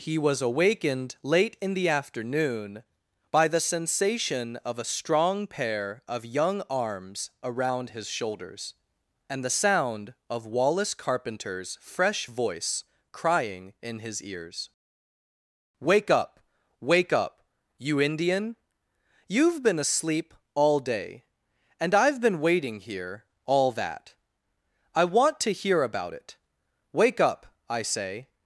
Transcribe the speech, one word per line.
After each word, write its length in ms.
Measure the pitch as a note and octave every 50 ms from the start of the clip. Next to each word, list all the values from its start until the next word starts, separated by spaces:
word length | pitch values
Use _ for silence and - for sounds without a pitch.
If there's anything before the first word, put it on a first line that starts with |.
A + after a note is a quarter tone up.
He 160 | - D#3+ D#3+
was 240 | D#3+ D3 D3 C#3 C3
awakened 720 | C#3 A#2+ A#2+ D3 F3 G3+ A3+ - - D3+ C3 C3 B2+ B2+ - _
late 360 | - C3+ D#3 F3 G#3 A3+ - _
in 140 | G3 F#3+ G3
the 120 | F#3+ F3+
afternoon 920 | E3 D3+ C#3+ C3+ - - A#2+ A2 A#2 C3+ D#3 D#3+ C#3 A#2+ A2 G#2 G2+ G2+ G#2+ - _ _ _ _ _ _ _ _ _
by 160 | - D#3 D#3+ D#3+
the 120 | D#3+ E3
sensation 960 | - - F3+ E3 E3 D#3+ - - G3 G3+ A#3 A#3 - - D3 B2+ A#2+ A#2 A#2 B2 _
of 140 | B2 A#2+ A#2+
a 160 | A#2 - -
strong 520 | - - - D#3+ D3+ E3 F#3 G3 G3+ G#3
pair 540 | G3 - - C3 A2+ A2 G#2 G2+ G2+ G#2 A#2+ _ -
of 160 | B2 A#2+ A2+
young 380 | A#2 A#2 C#3+ D#3 F3+ G3+ G3+ F#3 -
arms 600 | C3+ C3 A#2+ A2 G#2 F#2+ F#2 F#2+ G2+ - - - _ _ -
around 460 | B2+ A#2+ B2 B2+ B2+ B2+ B2+ B2+ A#2+
his 180 | - A#2 G#2 -
shoulders, 680 | - - B2 A2 G#2+ F#2 F#2 F2 - G2+ - - - _ _ _ _ _ _ _ _ _ _ _
and 160 | C3+ C3+ B2+
the 60 | B2+
sound 640 | - - - G3+ G3+ F3 C#3+ B2 A2+ G#2 G#2 A2+ B2 _ _ _
of 160 | A#2+ A#2+ A2+
Wallace 480 | A2 A2 A#2+ B2+ C#3 E3 F#3+ G#3 - -
Carpenter's 840 | - - D3 B2+ B2 - A#2+ A2 G#2 - G#2+ F#2 F#2 F#2 - - _
fresh 460 | - - - - F3+ G3+ G#3 - -
voice 580 | - A#2 A#2+ A#2+ G#2 E2+ E2+ - - - - - _ _ _ _ _
crying 600 | - - - E3 E3+ E3 B2+ G#2+ F#2+ F2+ F#2 F#2+ _ _
in 160 | - A#2 A2+ A2
his 240 | A2 A2+ G#2+ -
ears: 480 | - G2+ F#2+ F2 E2 E2+ - - - _ _ _ _ _ _ _ _ _ _ _ _ _ _ _ _ _ _ _ _ _ _ _
"Wake 300 | B2 D3+ G3 G#3+ G#3 -
up, 280 | D#3+ B2 - - _ _ _ _ _ _ _ _ _ _
wake 340 | A#2 B2+ E3+ F3+ F3+ -
up! 280 | D3+ A#2+ F#2+ - _ _ _ _ _ _ _ _ _
you 240 | _ A#2+ C#3+ D3+ C#3+
Indian! 540 | C#3 D3 D#3 D3+ E3+ F3 F#3 G3 G#3+ A3+ A3+ _ _ _ _ _ _ _ _ _ _ _ _ _ _
You've 380 | _ F3+ B3 D#4 F4 F4 D#4 B3+
been 160 | A3 F3+ D#3
asleep 520 | C#3+ - - - - D#3+ D#3 D#3+ D#3+ _ - _ _ _ _
all 240 | C#3+ D3 D3+ D3 D3
day, 460 | B2+ B2+ A#2 G2+ F2 F2+ F#2+ A#2+ _ _ _ _ _ _ _ _ _ _ _ _
and 120 | E3 F3+
I've 280 | G3+ G3+ B3 C#4+ D4 B3
been 180 | A#3 A#3 F#3+ D#3
waiting 400 | C#3+ E3+ F3 F3+ C#3+ B2 A2 G#2
here 460 | - A#2 G2+ F#2 F2+ F2+ G2 A2+ _ _ _ _ _
all 260 | - C3+ C#3 C3+ C3
that. 420 | A2+ A2+ G2+ E2+ D#2 - _ - _ _ _ _ _ _ _ _ _ _ _ _ _ _ _ _ _
I 80 | D#3+
want 380 | F3 F3 F3 A#3 C4+ D#4 D4+ -
to 200 | - - F#3 -
hear 220 | - G3 F#3 E3
about 320 | C3+ A2+ G#2 G2 F2+ F2
it. 240 | D#2+ - _ - - _ _ _ _ _ _ _ _ _ _ _
Wake 260 | - D3 G#3 B3+ - -
up, 280 | E3+ C3 - - - - _ _ _
I 140 | _ A#2+ A#2
say!" 460 | G#2+ - - A2 G2 F#2 G2 A2+ C3 _ _ _ _